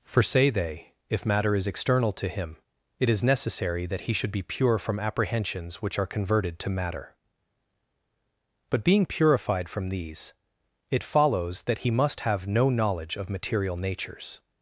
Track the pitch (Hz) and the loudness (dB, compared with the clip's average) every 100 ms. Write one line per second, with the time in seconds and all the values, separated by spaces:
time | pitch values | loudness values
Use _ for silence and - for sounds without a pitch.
0 | - - - 131 139 107 82 78 - _ | 2 2 4 4 4 2 -4 -6 -16 _
1 | _ 107 113 104 104 101 98 - - 127 | _ -2 2 2 2 2 0 -2 2 2
2 | 113 - 95 98 82 80 _ _ _ _ | 2 -2 -4 -4 -8 -10 _ _ _ _
3 | 117 107 120 135 - - 92 87 87 92 | 0 2 4 2 2 0 0 -2 -4 -4
4 | - 110 101 98 - - 127 110 - 104 | -2 -2 -2 -4 -6 0 2 2 0 -2
5 | 107 - 101 117 101 92 85 - 101 - | -2 -2 -2 -2 -2 -6 -6 -4 -4 -2
6 | 95 110 95 107 92 82 - 95 90 73 | -2 -2 0 0 0 -4 -4 -2 -2 -6
7 | - _ _ _ _ _ _ _ _ _ | -10 _ _ _ _ _ _ _ _ _
8 | _ _ _ _ _ _ _ 123 165 208 | _ _ _ _ _ _ _ 0 4 4
9 | 190 - 156 135 - 92 90 - 92 95 | 2 2 4 4 2 -2 -2 -4 -4 -4
10 | 80 80 - _ _ _ _ _ _ 131 | -4 -4 -4 _ _ _ _ _ _ -4
11 | - 151 147 101 87 90 - 110 123 117 | 0 2 4 2 -2 -4 -2 -2 0 2
12 | 143 - 117 101 95 107 135 120 110 90 | 0 0 0 -2 0 2 2 2 0 -2
13 | 80 - 95 95 - 107 95 87 95 92 | -6 -8 -6 -6 -2 0 0 -2 -4 -4
14 | - - - - _ _ | -8 -10 -10 -10 _ _